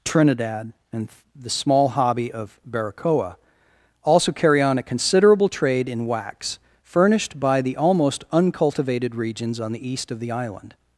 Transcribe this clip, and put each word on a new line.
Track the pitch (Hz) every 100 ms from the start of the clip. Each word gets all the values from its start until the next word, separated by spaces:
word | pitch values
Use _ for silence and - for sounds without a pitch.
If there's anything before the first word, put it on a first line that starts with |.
Trinidad | - 165 151 120 113 110 110 - _
and | 113 107 - _ 143
the | 120
small | - 143 139 139
hobby | 135 123 120 120
of | 113 104 _ 127
Baracoa | 117 107 - 170 151 92 - _ _ _ _ _ _
also | - 170 -
carry | 151 165 143
on | 139 131
a |
considerable | - 120 - 190 208 208 196
trade | - 139 127 127
in | 117 117
wax, | 113 98 - - - _ _
furnished | _ 175 196 220 - 139
by | 135 135
the | 127 131
almost | 160 185 143 - -
uncultivated | 160 180 - 151 147 131 123 123
regions | 117 113 110 117 117
on | 110
the | 113 127
east | 131 -
of | 117
the | 117
island. | 117 120 98 107 - _